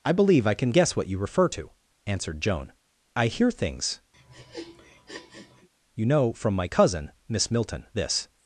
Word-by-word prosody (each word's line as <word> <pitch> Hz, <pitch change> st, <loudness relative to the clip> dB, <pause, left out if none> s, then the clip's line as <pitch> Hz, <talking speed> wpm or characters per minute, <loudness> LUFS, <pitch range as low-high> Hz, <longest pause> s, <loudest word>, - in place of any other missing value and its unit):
"I 155 Hz, -, +2 dB
believe 185 Hz, -, +5 dB
I 105 Hz, -, +3 dB
can 125 Hz, +3 st, -1 dB
guess 175 Hz, +4 st, +4 dB
what -, -, -2 dB
you 95 Hz, 0 st, -5 dB
refer 170 Hz, -, +2 dB
to," -, -, -10 dB, 0.3 s
answered 90 Hz, -6 st, -5 dB
Joan. -, -, -3 dB, 0.4 s
"I 120 Hz, -1 st, +3 dB
hear 235 Hz, -, +2 dB
things, 240 Hz, -, -3 dB, 1.9 s
you 110 Hz, +1 st, -3 dB
know, 130 Hz, -4 st, +3 dB
from 110 Hz, -3 st, -2 dB
my 90 Hz, -1 st, -2 dB
cousin, 80 Hz, -4 st, +2 dB, 0.2 s
Miss -, -, 0 dB
Milton." 115 Hz, -3 st, -3 dB
(This -, -, -1 dB
115 Hz, 155 wpm, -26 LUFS, 95-155 Hz, 1.9 s, believe